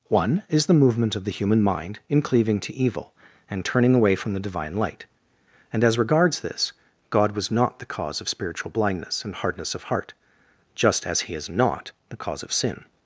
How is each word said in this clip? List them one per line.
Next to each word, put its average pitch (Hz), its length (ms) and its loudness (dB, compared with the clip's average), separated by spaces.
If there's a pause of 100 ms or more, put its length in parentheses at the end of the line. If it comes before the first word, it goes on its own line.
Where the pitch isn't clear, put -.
One 110 420 2
is 151 160 2
the 190 80 4
movement 117 420 4
of 95 100 -6
the 104 60 -2
human 107 300 2
mind 95 380 0 (100)
in 147 120 2
cleaving 110 400 2
to - 120 -10
evil, 123 380 -4 (380)
and 95 140 -4
turning 123 320 4
away 107 200 4
from 101 180 -6
the 98 60 -4
Divine 87 360 -6
light; - 300 -4 (680)
and 113 120 2
as 113 140 4
regards 156 420 2
this, - 340 -6 (360)
God 104 240 2
was 101 180 -6
not 117 280 0
the 127 60 -14
cause - 360 -8
of - 80 -10
spiritual 85 420 -8
blindness 98 520 -2
and 101 120 -8
hardness - 400 -4
of - 80 -10
heart, - 300 -6 (600)
just - 300 2
as 85 160 -2
He - 140 -8
is 76 140 -8
not 98 420 -2 (180)
the - 80 -12
cause - 260 -8
of - 100 -10
sin. - 320 -4 (200)